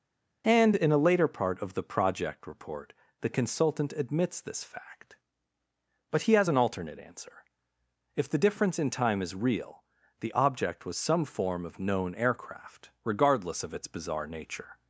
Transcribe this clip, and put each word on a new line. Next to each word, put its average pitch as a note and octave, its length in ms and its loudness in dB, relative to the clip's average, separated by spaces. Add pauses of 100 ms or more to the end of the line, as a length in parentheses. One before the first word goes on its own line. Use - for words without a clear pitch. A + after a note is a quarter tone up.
(460)
And A3+ 300 6
in D3+ 180 4
a D3+ 60 6
later F3 280 4
part F#2 360 -2
of F#2+ 100 -8
the F#2 100 -4
Project F#2 640 -2
report, D2 460 -12 (300)
the A#2 80 -2
consultant D3 680 -2
admits D#3 460 -2
this - 200 -12
fact. - 540 -20 (920)
But D#3 120 0
he A3+ 120 4
has G3+ 160 4
an C#3+ 80 2
alternate F2 420 0
answer: - 460 -20 (720)
"If D3 120 -2
the D3 140 0
difference G3+ 340 2
in C#3+ 140 0
time G#2+ 320 2
is F#2+ 240 -2
real, F#2 380 -2 (340)
the A2+ 140 -6
object B2+ 520 0
was F2+ 120 -6
some D#3+ 280 0
form F2+ 400 -4
of E2 140 -10
known F#2+ 380 -2
aircraft, - 760 -6 (160)
regardless A2 580 2
of D#2+ 120 -10
its - 120 -10
bizarre D#2+ 380 -6
nature." - 540 -12 (100)